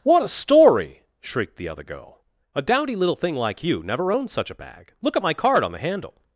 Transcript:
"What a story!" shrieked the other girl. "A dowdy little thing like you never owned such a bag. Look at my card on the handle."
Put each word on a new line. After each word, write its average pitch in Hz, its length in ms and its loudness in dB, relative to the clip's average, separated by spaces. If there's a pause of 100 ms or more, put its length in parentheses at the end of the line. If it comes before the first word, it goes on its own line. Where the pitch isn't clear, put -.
"What 320 200 4
a 226 80 -6
story!" 156 720 4 (180)
shrieked - 380 -6
the 87 100 -10
other 78 160 -10
girl. 71 380 -18 (340)
"A 143 60 -4
dowdy 254 340 -2
little 180 220 0
thing 170 180 -4
like 117 300 -4
you 117 180 -2
never 139 300 -4
owned 254 180 -4
such - 220 -6
a - 100 -16
bag. - 400 -20
Look - 160 -4
at 262 60 -2
my 165 100 -2
card 233 320 0
on 85 80 -6
the 87 60 -12
handle." 175 340 -8 (220)